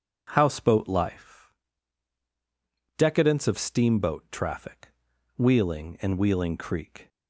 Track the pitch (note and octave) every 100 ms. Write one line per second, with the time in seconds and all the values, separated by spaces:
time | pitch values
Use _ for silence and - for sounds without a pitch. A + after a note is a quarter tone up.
0 | _ _ - - D3 - - A2 - F#2+
1 | E2+ - - - _ _ _ _ _ _
2 | _ _ _ _ _ _ _ _ _ -
3 | D#3 D#3 D3+ D3+ - G2+ - - A#2+ A2
4 | F2+ D2 _ - E2+ D2+ - - - _
5 | _ _ _ - B2 B2+ F#2 D#2 D#2+ -
6 | G2 F#2 G2+ F#2 E2+ D#2+ - F2 - -
7 | - _